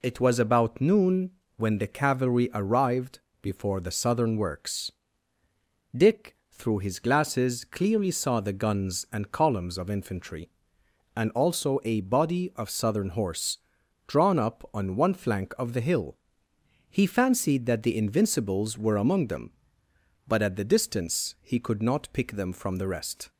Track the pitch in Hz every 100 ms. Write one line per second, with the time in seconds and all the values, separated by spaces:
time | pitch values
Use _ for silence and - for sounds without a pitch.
0 | 127 - 123 120 110 120 113 - 143 208
1 | 185 185 185 _ _ - 110 104 104 -
2 | 139 131 127 123 120 107 98 120 131 127
3 | 127 - _ _ 101 92 104 95 90 -
4 | 120 120 113 110 95 73 - - - _
5 | _ _ _ _ _ _ _ _ _ 120
6 | 196 220 - _ _ - 120 104 98 87
7 | 117 143 151 - 127 120 - - 190 220
8 | 190 - 139 120 101 98 110 101 95 90
9 | - 107 101 - 156 110 87 90 90 101
10 | - 92 - 80 82 _ _ _ _ _
11 | _ - 110 117 165 170 143 135 113 110
12 | 95 127 165 175 180 - 107 - 117 104
13 | 98 92 95 80 - - _ _ _ _
14 | - 143 185 175 113 - - 107 95 95
15 | 175 185 - 101 95 - 120 120 123 160
16 | 73 - _ _ _ _ _ _ _ -
17 | 196 - 262 247 - 139 120 113 117 110
18 | 104 131 220 - 101 95 107 107 110 104
19 | 117 190 139 71 58 _ _ _ _ _
20 | _ _ - 110 104 95 104 220 - 104
21 | 82 - - - - 123 - 107 113 147
22 | - - 123 101 92 90 101 92 95 82
23 | - - -